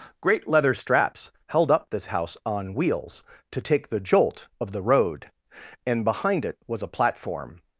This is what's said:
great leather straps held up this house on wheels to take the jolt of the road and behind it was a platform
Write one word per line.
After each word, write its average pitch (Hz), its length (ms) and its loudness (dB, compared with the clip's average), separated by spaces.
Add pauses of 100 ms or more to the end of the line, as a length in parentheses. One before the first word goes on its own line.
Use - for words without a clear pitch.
(180)
great 196 280 0
leather 143 260 4
straps - 580 0 (160)
held 151 220 2
up 160 200 2
this 104 160 -6
house - 400 -4
on 101 280 -4
wheels 110 480 -4 (300)
to 127 80 -4
take 143 300 -2
the 107 100 -2
jolt 139 480 2 (140)
of 101 100 -6
the 98 100 -6
road 101 480 0 (560)
and 117 200 0
behind 139 400 0
it 82 120 -6 (100)
was 110 140 -6
a 95 60 -8
platform 87 760 -4 (180)